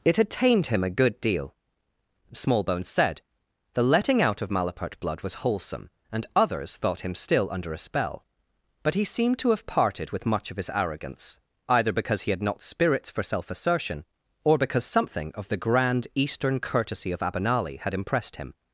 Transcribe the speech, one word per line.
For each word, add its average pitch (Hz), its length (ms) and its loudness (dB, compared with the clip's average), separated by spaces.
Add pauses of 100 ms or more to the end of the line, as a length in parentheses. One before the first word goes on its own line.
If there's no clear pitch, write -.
It 165 140 4
had 220 120 4
tamed 240 380 4
him 98 160 2
a 92 60 0
good 117 320 2
deal. 87 340 0 (760)
Smallbones 95 540 0
said 110 340 0 (520)
the 123 100 2
letting 196 380 4
out 113 200 0
of 101 80 -6
malapert 90 500 -4
blood 80 240 -6
was - 200 -6
wholesome, 95 480 -4 (220)
and 110 140 -4 (100)
others 135 400 0
thought 92 260 -2
him 92 120 -4
still 123 380 0
under 87 220 -6
a 80 40 -6
spell; 80 460 -4 (580)
but 151 120 0
he 202 100 2
seemed 240 340 2
to 247 120 2
have 214 160 2
parted 104 440 0
with - 160 -4
much 110 240 0
of 90 60 -10
his 101 140 -4
arrogance, 78 680 -4 (300)
either 117 240 4
because 104 300 0
he - 80 -2
had 95 120 0
not 104 200 -2
spirits - 480 0
for - 120 -4
self 92 280 -4
assertion, 92 560 -2 (360)
or 151 140 6
because 127 300 0
something - 480 -2
of 104 160 -10
the 98 100 -2
grand 123 560 2
eastern 135 440 0
courtesy - 520 -2
of 87 80 -4
Abenali 90 580 0
had - 140 -4
impressed 98 460 -2
him. 67 160 -10 (200)